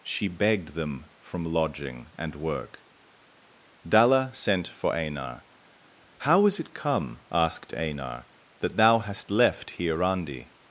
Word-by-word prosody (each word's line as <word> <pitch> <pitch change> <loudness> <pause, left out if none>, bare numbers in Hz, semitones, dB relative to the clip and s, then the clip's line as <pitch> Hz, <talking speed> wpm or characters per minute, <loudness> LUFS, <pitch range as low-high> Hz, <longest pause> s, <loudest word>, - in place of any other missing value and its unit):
She 100 - -1
begged 95 -3 0
them 75 -5 -5
from 85 -2 -7
lodging 70 -6 -3
and 80 -1 -5
work. 80 +2 -6 1.0
Dalla 130 +7 +6
sent 95 -8 +1
for - - -2
Einar. 70 -6 -4 0.8
"How 175 +9 +5
is 205 0 +4
it - - -7
come," 75 - -2
asked 80 -1 0
Einar, 65 -6 -5 0.3
"that - - -3
thou 115 +1 +7
hast 100 -2 -5
left 120 +4 +2
Hiarandi?" 85 -5 -2
85 Hz, 125 wpm, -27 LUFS, 75-110 Hz, 1.0 s, thou